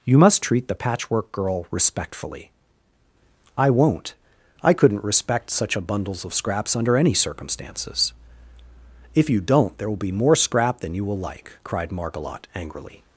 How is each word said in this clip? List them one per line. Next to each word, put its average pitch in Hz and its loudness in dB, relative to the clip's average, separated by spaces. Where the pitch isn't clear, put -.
You 127 6
must 180 8
treat 123 0
the 95 -4
Patchwork 117 -4
Girl 95 -4
respectfully." - -6
"I 135 4
won't. 127 2
I 175 4
couldn't 104 4
respect 120 -2
such - -4
a 104 -4
bundles 95 -4
of 90 -10
scraps 104 -4
under 120 2
any 147 4
circumstances." - -4
"If 156 4
you 113 2
don't, 107 2
there 101 -6
will 107 -4
be 95 -4
more 123 4
scrap 123 0
than 82 -6
you 98 -4
will 101 -4
like," - -12
cried 85 -6
Margolotte, 82 -8
angrily. 76 -12